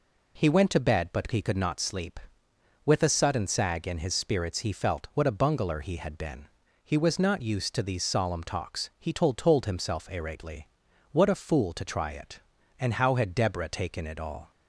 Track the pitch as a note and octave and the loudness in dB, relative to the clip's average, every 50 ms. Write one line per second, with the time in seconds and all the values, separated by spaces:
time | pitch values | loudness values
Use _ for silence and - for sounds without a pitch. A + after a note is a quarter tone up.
0 | _ _ _ _ _ _ _ - - D3+ D3 F#3+ G3 F#3 - D#3 B2 C3+ A2+ F2+ | _ _ _ _ _ _ _ 2 4 6 6 6 4 6 4 2 4 4 2 2
1 | E2+ - - G#2 - - - A2 - - G2 F#2+ F#2+ F2+ - - - - - F#2+ | 2 0 -2 -4 -2 0 -2 -2 0 0 0 0 0 -2 -2 -4 -6 -4 -4 -6
2 | E2 D#2+ _ - - - _ _ _ _ _ _ _ _ _ _ _ C#3+ D3+ - | -8 -6 _ -14 -16 -16 _ _ _ _ _ _ _ _ _ _ _ 4 4 6
3 | - D3 - - E3 C#3+ C#3 B2 G2+ - - - G#2 F2+ E2+ E2+ - F#2 F2 E2 | 6 2 4 4 4 4 4 2 0 0 0 0 2 2 0 -2 -2 -4 -4 -2
4 | D#2 F#2+ - - - - A2+ F2+ E2+ E2+ - - - A2 F#2+ - - G#2+ E2 D2 | -2 -2 -2 -4 -2 0 0 0 0 -2 -4 -4 -4 -4 -4 0 0 0 0 -2
5 | - - _ D3 D3 C#3 G#2 F#2 C3+ D3 D#3+ B2+ G#2+ F2 D#2 D2+ D2 F#2 F2 D#2+ | -6 -4 _ 0 0 0 2 2 2 2 2 0 0 -2 -2 -4 -4 -6 -8 -6
6 | - D#2 D2 - D#2 D#2 C2 A#1+ - - _ _ _ _ _ _ _ - D3+ D3+ | -6 -10 -8 -8 -8 -10 -10 -12 -18 -20 _ _ _ _ _ _ _ -2 0 2
7 | D#3 E3+ D3 - F#3 G3 G3+ - A#2+ A2 G#2+ F#2+ - - - - G2 G2 F#2 F2 | 2 2 2 2 0 0 0 0 -2 -2 -2 -2 -2 -2 -2 -2 -2 -2 -4 -2
8 | - - - G#2 F#2 F2+ F2 E2+ E2+ - - F2 - - - - - - _ _ | -2 0 0 0 0 0 -2 -4 -6 -6 -6 -6 -6 -6 -8 -10 -10 -10 _ _
9 | - E3 D#3+ - F3+ D3+ A#2 - - E3+ D#3+ C3+ - G#2+ F#2 F2+ - - F2 D#2+ | -6 -6 0 2 2 2 2 2 4 4 4 4 4 -2 -4 -4 -4 -4 -4 -6
10 | - - G2 F2 D#2+ D#2+ D#2 - - E2 D#2 D2 D2+ _ _ _ _ _ _ _ | -6 -8 -8 -6 -6 -6 -8 -10 -10 -12 -12 -12 -14 _ _ _ _ _ _ _
11 | _ _ - C#3+ F#3+ G3+ F#3+ - - - E3 D3 G#2+ F2 D#2+ - - - - F2 | _ _ 2 2 4 4 2 -2 0 2 2 2 2 0 -4 -8 -8 -4 -4 -4
12 | D#2+ D2+ D2 C#2 A#1+ _ - - _ _ _ _ _ _ _ - C3 B2 G#2 B2 | -4 -4 -6 -10 -14 _ -18 -20 _ _ _ _ _ _ _ -4 -2 -2 2 2
13 | B2+ C3 C3 B2 A#2 F#2 F2 - A2+ G#2+ F2+ F#2 E2 D#2 - - F#2+ E2+ - F#2 | 2 4 4 2 0 0 2 2 2 2 0 -2 -6 -6 -4 -6 -6 -6 -4 -6
14 | D#2+ D#2 D#2 D2+ D#2+ D#2 D2 D2 D2+ _ _ _ _ | -8 -6 -8 -8 -8 -8 -8 -10 -14 _ _ _ _